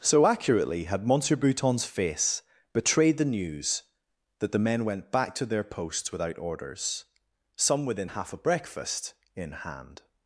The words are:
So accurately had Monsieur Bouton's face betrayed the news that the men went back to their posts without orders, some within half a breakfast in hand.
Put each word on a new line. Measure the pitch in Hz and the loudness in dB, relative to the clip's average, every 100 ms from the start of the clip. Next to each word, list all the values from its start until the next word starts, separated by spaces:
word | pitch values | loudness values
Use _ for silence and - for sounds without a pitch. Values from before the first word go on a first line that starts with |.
So | - 151 | 6 6
accurately | 170 233 - 107 67 85 82 | 6 6 4 4 4 -2 -2
had | 95 113 | -2 2
Monsieur | 139 - 143 | 2 4 4
Bouton's | 139 131 131 120 | 4 4 0 0
face | - - 90 76 - - _ _ _ | -2 -2 -2 0 -2 -4 _ _ _
betrayed | 117 - - 160 151 | -2 2 4 4 4
the | 143 | 0
news | 110 87 76 73 - _ _ _ _ _ _ | 0 -4 -4 -4 -6 _ _ _ _ _ _
that | 104 | -2
the | 107 110 | 2 2
men | 117 110 | 0 -2
went | 98 - | -4 -2
back | 131 131 - | 0 0 -4
to | 120 | -2
their | 110 | -2
posts | 104 - 82 - - | -4 -8 -6 -6 -8
without | 85 85 - | -4 -4 -4
orders, | 85 80 69 - - - - _ _ _ _ - | -8 -8 -10 -8 -8 -8 -12 _ _ _ _ -4
some | - 143 139 | 0 0 0
within | 104 92 | -4 -4
half | 107 90 | -6 -8
a | 92 | -4
breakfast | 156 170 - - - - - _ _ | 0 0 -4 -12 -8 -8 -10 _ _
in | - 82 | -10 -10
hand. | 78 85 69 65 69 _ _ | -10 -10 -12 -14 -20 _ _